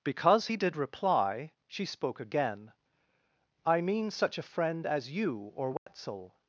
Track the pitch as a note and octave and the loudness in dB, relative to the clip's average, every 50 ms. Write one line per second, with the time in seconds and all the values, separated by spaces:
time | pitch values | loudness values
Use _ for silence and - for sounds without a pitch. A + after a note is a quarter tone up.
0 | _ D3 C3 - - E3+ G3+ A3+ - - A3+ G3+ G3+ F3+ D3+ D#3 C#3 - - - | _ -4 -4 4 6 6 6 6 4 -2 -2 0 0 0 0 -2 -6 -6 -4 -2
1 | - F#3+ F3 B2+ G2 G2 G2+ A#2 D3 D#3 _ _ _ _ - - G3 - - _ | 2 4 4 4 4 2 0 -4 -6 -10 _ _ _ _ -6 -6 -6 -6 -4 _
2 | - C3 - - B2 G#2+ D#3 D3 C#3 A#2 G#2 G2+ G#2+ A2 - _ _ _ _ _ | -4 -4 -4 -6 -10 -2 0 0 0 0 -2 -6 -12 -20 -20 _ _ _ _ _
3 | _ _ _ _ _ _ _ _ _ _ _ _ _ E3 E3 E3+ F3 F#3 G#3 A3 | _ _ _ _ _ _ _ _ _ _ _ _ _ 2 4 4 4 2 0 0
4 | A3 G#3+ - - G3+ F#3 - F3 D3+ - - - E3 D#3+ E3 E3 D#3+ - D3+ D3 | 0 -4 0 0 0 0 0 -6 -10 -6 -2 0 0 0 0 -2 -2 0 0 0
5 | A#2+ B2+ D3 G3 A3 F3 B2 G#2 G2+ G#2 - C#3+ C3+ C3 C3 - _ - - - | -2 -4 -4 -2 -2 -2 -2 -4 -8 -10 -6 -4 -4 -2 -4 -6 _ -10 -18 -12
6 | - B2 G#2 F#2+ F#2 F#2 _ _ _ | -8 -8 -8 -8 -10 -16 _ _ _